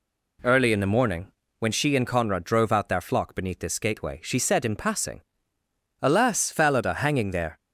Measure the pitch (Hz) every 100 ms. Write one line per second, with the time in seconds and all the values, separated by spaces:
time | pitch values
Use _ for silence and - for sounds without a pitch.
0 | _ _ _ _ 123 131 123 104 98 110
1 | 123 85 - _ _ _ 113 - 147 139
2 | 120 123 113 92 87 113 110 107 - 92
3 | - 123 87 - 92 87 87 - 110 110
4 | 73 69 - 127 - 185 117 107 214 202
5 | - 55 _ _ _ _ _ _ _ _
6 | 131 180 254 190 - - 151 135 101 85
7 | 143 143 101 87 82 - _